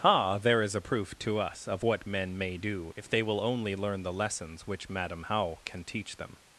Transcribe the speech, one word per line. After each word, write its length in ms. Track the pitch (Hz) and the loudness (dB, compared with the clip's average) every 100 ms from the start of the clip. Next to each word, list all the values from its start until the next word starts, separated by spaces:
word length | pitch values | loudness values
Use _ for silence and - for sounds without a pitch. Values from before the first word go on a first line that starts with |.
Ah, 360 | - 185 95 101 | 8 6 4 4
there 240 | 117 117 | 6 6
is 100 | 104 | 4
a 80 | 104 | 0
proof 360 | - 120 98 - | 0 -2 -2 -4
to 180 | 113 107 | -2 0
us 300 | 92 - - | -2 -4 -6
of 180 | 95 | 2
what 240 | 113 104 101 | 2 2 0
men 300 | 98 92 92 | -2 -2 -2
may 200 | 95 | -4
do 380 | 90 104 98 82 | -2 -4 -4 -6
if 140 | 92 - | -10 0
they 140 | 113 | 0
will 180 | 110 104 | 2 2
only 340 | 110 123 107 | 2 0 0
learn 280 | 98 101 98 | 0 -2 -2
the 100 | 90 | -2
lessons 540 | 92 104 - 82 80 - | 0 -2 -2 -8 -10 -6
which 240 | 95 - | -6 -4
Madam 320 | 95 87 85 82 | -4 -4 -6 -2
How 320 | 107 90 80 | 0 0 -4
can 200 | - 90 | -10 -10
teach 320 | 85 110 98 - | -6 -8 -8 -10
them. 220 | 80 - - | -12 -14 -20